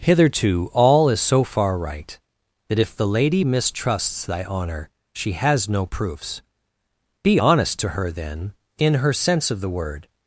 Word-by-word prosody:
Hitherto 135 - +3
all 140 +5 +6
is 115 - 0
so 130 0 +4
far 100 -6 -1
right, 75 -3 -10 0.5
that 110 - -1
if 110 - -1
the 110 - -1
lady 145 - +1
mistrusts 125 -3 -1
thy 95 +2 -6
honour, 85 -5 -7 0.2
she 105 - -5
has 135 -2 +1
no 100 -3 -2
proofs. 90 - -7 0.8
Be - - +4
honest - - +3
to - - -1
her, 90 0 -5
then, 80 +4 -9 0.2
in 155 -3 +2
her 145 0 +2
sense 160 +2 +1
of 110 -5 -5
the 95 -2 -6
word. 75 -4 -8
105 Hz, 165 wpm, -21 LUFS, 90-135 Hz, 0.8 s, all